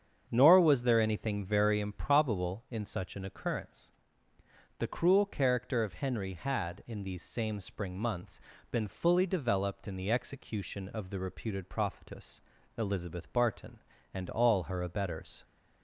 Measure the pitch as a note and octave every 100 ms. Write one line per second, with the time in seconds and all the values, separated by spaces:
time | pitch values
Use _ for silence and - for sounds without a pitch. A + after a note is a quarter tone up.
0 | _ _ _ A#2 C#3+ F#3 E3 C3+ B2 A#2
1 | A2 G#2+ A2 G2+ F#2+ G#2 G#2 G#2 G#2 -
2 | - D3 D3+ F#2+ F2 G2+ _ A2+ G2+ G#2
3 | F#2 - F#2+ - F3 B2+ F#2 - - _
4 | _ _ _ _ _ - _ _ A#2 -
5 | E3+ F#3+ G3+ - C3 B2 - B2 G#2+ -
6 | C#3 A#2+ F#2+ F2 C#3 B2+ F2 F2+ - G#2+
7 | F#2+ F2+ - - A2 G#2 - - F#2+ F#2
8 | A#2 F2+ F#2 - - - _ A#2+ G#2+ -
9 | E3+ F3+ F#3 F3 A#2+ G2 G2 - - F#2+
10 | F#2+ B2 - C3+ - G#2+ - G2+ F#2+ A2
11 | F#2 G2 F#2 - A2 G2 F2 - G2+ -
12 | - D#2+ - - _ _ _ - G#2 G2
13 | E2+ E2+ - B2 A#2+ - - A2+ _ _
14 | _ F#2+ F#2 - A#2+ G2+ E2 F#2 F2+ G2+
15 | F#2+ E2 - - - _ _ _